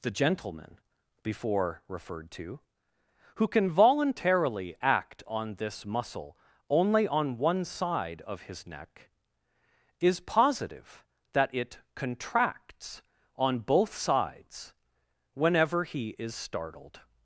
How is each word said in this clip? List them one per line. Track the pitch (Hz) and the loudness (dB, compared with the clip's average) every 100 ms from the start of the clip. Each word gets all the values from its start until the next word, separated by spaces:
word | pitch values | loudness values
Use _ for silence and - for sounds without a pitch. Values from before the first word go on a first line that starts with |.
The | 120 | -4
gentleman | 101 139 185 107 80 - - _ _ _ _ | 2 2 2 -4 -10 -14 -20 _ _ _ _
before | - 107 117 101 90 82 - | -6 -4 0 2 2 -2 -10
referred | 90 - 82 80 | -10 -8 -10 -10
to, | - 85 135 _ _ _ _ _ _ - | -12 -10 -12 _ _ _ _ _ _ -20
who | - 220 | -2 0
can | 226 190 | 2 2
voluntarily | 160 226 294 285 - 175 185 147 104 90 - | 6 6 6 0 0 2 2 2 -2 -8 -2
act | 135 113 - - - | 2 2 0 -18 -6
on | 110 110 | -6 -4
this | 98 107 - | -6 -6 -6
muscle | 104 113 117 98 73 _ _ _ _ | -4 -4 -4 -10 -12 _ _ _ _
only | 147 196 220 214 | 2 4 2 2
on | 147 147 117 | 0 -2 0
one | 147 185 | 0 0
side | 175 - 175 165 85 82 | -4 -4 -2 -2 -4 -8
of | 95 98 | -10 -10
his | - 90 | -10 -14
neck, | - 76 - - - _ _ _ _ _ _ _ _ _ | -12 -14 -16 -20 -20 _ _ _ _ _ _ _ _ _
is | 175 180 | 2 2
positive | - 214 269 254 87 73 - - _ _ _ | 0 4 4 2 -8 -10 -18 -20 _ _ _
that | 139 135 | 0 2
it | 127 123 - _ | 0 -4 -8 _
contracts | - 127 123 - 233 247 - - - - - _ _ _ | -6 -6 -4 -2 0 0 -2 -20 -18 -18 -18 _ _ _
on | - 131 127 | -2 0 0
both | 107 151 208 | 4 4 4
sides | - - 135 82 - - - - _ _ _ _ _ _ | -2 0 2 0 -6 -18 -18 -18 _ _ _ _ _ _
whenever | 135 160 170 160 175 | 0 2 4 4 2
he | 170 147 110 - | -2 -4 -6 -6
is | 113 | -8
startled. | - - 90 82 76 71 - _ _ | -8 -6 -6 -6 -10 -18 -20 _ _